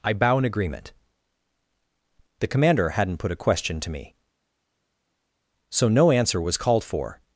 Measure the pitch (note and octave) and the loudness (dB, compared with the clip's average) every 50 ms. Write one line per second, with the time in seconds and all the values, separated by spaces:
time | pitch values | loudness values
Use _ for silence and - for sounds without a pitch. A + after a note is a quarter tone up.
0 | - G#2+ G#2+ G2 A#2+ A#2+ B2+ C3+ C3 A#2+ G#2 G#2+ G2 E2 C2 - - - - _ | -2 -4 0 2 2 2 2 2 0 0 -2 -2 -4 -4 -6 -10 -14 -20 -20 _
1 | _ _ _ _ _ _ _ _ _ _ _ _ _ _ _ _ _ _ _ _ | _ _ _ _ _ _ _ _ _ _ _ _ _ _ _ _ _ _ _ _
2 | _ _ _ _ _ _ _ _ - - - C3 D3 E3 E3+ A2 F2+ D#2+ - - | _ _ _ _ _ _ _ _ -6 -2 0 2 2 4 4 2 0 0 0 -2
3 | G2+ F#2 F2+ - - F#2 F2 - - G#2+ G2 - - - E2 D#2+ - E2 D#2 C#2 | -2 -2 -2 -6 -4 -6 -6 -2 0 0 0 0 -2 -6 -6 -6 -6 -8 -8 -10
4 | A#1 - _ _ _ _ _ _ _ _ _ _ _ _ _ _ _ _ _ _ | -12 -16 _ _ _ _ _ _ _ _ _ _ _ _ _ _ _ _ _ _
5 | _ _ _ _ _ _ _ _ _ _ _ _ _ _ - - B2+ A2+ A2 C3 | _ _ _ _ _ _ _ _ _ _ _ _ _ _ -2 0 2 4 4 6
6 | E3 E3+ C3+ B2 A#2+ - - F2+ E2 F2 E2+ - - B2 A#2+ A2+ - - - D#2 | 6 6 4 4 2 0 -2 -2 -2 -2 -4 -2 0 2 2 2 0 -2 -6 -6
7 | C2 G#1+ - _ _ _ _ | -6 -6 -10 _ _ _ _